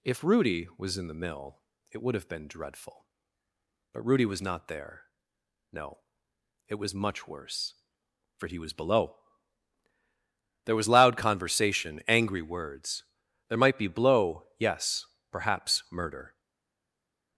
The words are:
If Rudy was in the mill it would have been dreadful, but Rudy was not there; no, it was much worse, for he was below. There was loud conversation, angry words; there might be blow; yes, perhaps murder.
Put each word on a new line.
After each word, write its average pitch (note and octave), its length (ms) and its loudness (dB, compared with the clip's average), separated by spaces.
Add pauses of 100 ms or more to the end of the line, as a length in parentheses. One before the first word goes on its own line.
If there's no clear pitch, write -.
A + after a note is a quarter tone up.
If B2+ 200 -4
Rudy C3+ 440 4 (120)
was F#2+ 180 -4
in F2+ 100 -6
the D#2+ 60 -8
mill D#2 480 -8 (300)
it A2 100 -10
would A#2+ 140 -2
have F#2 120 -6
been D#2 200 -10
dreadful, - 580 -14 (880)
but A#2 80 -8
Rudy B2 240 4
was G2 160 -4
not F2+ 260 -6
there; - 380 -12 (680)
no, C#2+ 280 -12 (680)
it G#2+ 80 -6
was G#2 200 -6
much G2+ 320 -4
worse, - 480 -10 (600)
for F#2 100 -6
he F2+ 100 -8
was D#2+ 160 -8
below. E2+ 440 0 (1500)
There A2 100 2
was A2 140 0
loud B2 280 8
conversation, F#2 920 0
angry A2 320 2
words; D#2 640 -10 (440)
there A2+ 100 -2
might C3 180 6
be G#2 120 -2
blow; G#2 560 2 (140)
yes, - 480 -2 (240)
perhaps - 600 -2
murder. D#2 440 -8 (1040)